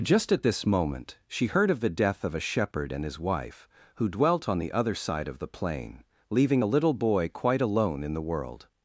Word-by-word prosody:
Just 210 Hz, +5 st, +3 dB
at 190 Hz, -, +3 dB
this 115 Hz, -6 st, +1 dB
moment 80 Hz, -11 st, -1 dB
she 120 Hz, -, -1 dB
heard 200 Hz, -, +3 dB
of 150 Hz, -11 st, +1 dB
the 115 Hz, -, +2 dB
death 100 Hz, +3 st, 0 dB
of -, -, -3 dB
a -, -, -3 dB
shepherd 70 Hz, -3 st, -2 dB
and 70 Hz, +2 st, -5 dB
his 75 Hz, 0 st, -7 dB
wife, 85 Hz, -7 st, -4 dB, 0.3 s
who 110 Hz, -, 0 dB
dwelt 160 Hz, -, +2 dB
on 100 Hz, -5 st, 0 dB
the 85 Hz, -1 st, -5 dB
other 115 Hz, -1 st, 0 dB
side -, -, -3 dB
of -, -, -9 dB
the -, -, -7 dB
plain, -, -, -7 dB, 0.2 s
leaving 135 Hz, +3 st, +4 dB
a -, -, +3 dB
little 150 Hz, +8 st, +4 dB
boy 100 Hz, -, +1 dB
quite 130 Hz, +2 st, +1 dB
alone 105 Hz, -, +1 dB
in 75 Hz, -, -5 dB
the 80 Hz, 0 st, -5 dB
world. 70 Hz, -6 st, -6 dB
105 Hz, 225 wpm, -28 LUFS, 80-130 Hz, 0.3 s, leaving